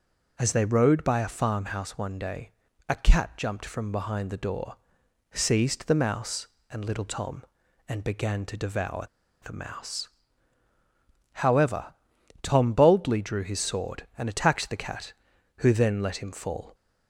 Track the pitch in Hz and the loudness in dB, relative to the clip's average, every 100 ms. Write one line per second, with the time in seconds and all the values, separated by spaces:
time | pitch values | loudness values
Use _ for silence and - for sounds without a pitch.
0 | _ _ _ - 120 120 107 117 127 156 | _ _ _ -4 0 2 2 4 6 4
1 | 139 120 107 - 117 104 98 101 95 - | 2 0 -2 -2 -2 0 -4 -8 -8 -8
2 | 98 95 95 95 110 _ _ _ - 139 | -8 -6 -8 -8 -14 _ _ _ -6 4
3 | - 165 - - 117 101 - - 107 101 | 8 8 6 -6 -6 -6 -8 -8 -4 -4
4 | 98 107 95 98 101 92 - - _ _ | -4 -4 -4 -6 -6 -6 -8 -14 _ _
5 | _ _ _ - - 113 127 - - 156 | _ _ _ -6 2 2 2 -2 0 2
6 | 117 107 - - - _ _ 107 104 110 | 2 -4 -6 -10 -12 _ _ -8 -6 -6
7 | 98 - 98 135 - _ _ _ - 107 | -6 -6 -8 -8 -16 _ _ _ -10 -6
8 | 104 104 110 101 98 107 101 104 90 - | -6 -4 -4 -4 -6 -8 -6 -4 -4 -8
9 | - _ _ _ - - - - - - | -12 _ _ _ -14 -12 -12 -12 -10 -10
10 | - _ _ _ _ _ _ _ _ _ | -12 _ _ _ _ _ _ _ _ _
11 | _ _ _ - 135 127 151 85 - _ | _ _ _ -2 2 4 2 0 -10 _
12 | _ _ _ - - 135 123 107 151 190 | _ _ _ -12 2 4 4 6 8 8
13 | 131 110 104 104 95 101 - 95 90 - | 2 -2 -2 -4 -4 -4 -4 -4 -6 -10
14 | - - 113 - 165 - - 107 - - | -16 -8 -6 2 2 2 -6 -8 -8 -10
15 | - - _ _ _ - 127 113 113 101 | -12 -20 _ _ _ 2 4 4 2 2
16 | 98 90 98 - 98 - - _ _ _ | -4 -6 -12 -10 -8 -8 -12 _ _ _